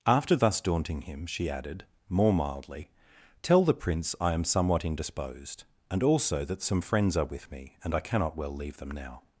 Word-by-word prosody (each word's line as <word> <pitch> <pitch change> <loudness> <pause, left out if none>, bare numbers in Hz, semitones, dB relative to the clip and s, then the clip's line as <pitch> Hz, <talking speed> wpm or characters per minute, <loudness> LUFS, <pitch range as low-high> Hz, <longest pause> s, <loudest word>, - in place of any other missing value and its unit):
After 135 +10 +5
thus 115 - +3
daunting 80 -4 -2
him, 75 +4 -11
she 80 - -3
added, - - -8 0.2
more 100 +3 +5
mildly, 70 -6 -4 0.5
"Tell 180 +2 +7
the 155 -5 +5
Prince 85 -5 -3
I 85 -1 +1
am 85 +1 -1
somewhat 90 -1 +2
indisposed, 70 -4 -7 0.3
and 95 - -1
also 135 - +3
that 95 +3 -6
some 95 -3 +1
friends 100 0 +1
are - - +2
with - - -12
me, 65 -2 -15
and - - -4
I - - +2
cannot 80 0 -1
well 75 -2 -6
leave 70 0 -9
them 70 +1 -11
now." 65 -4 -11
85 Hz, 190 wpm, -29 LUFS, 70-95 Hz, 0.5 s, Tell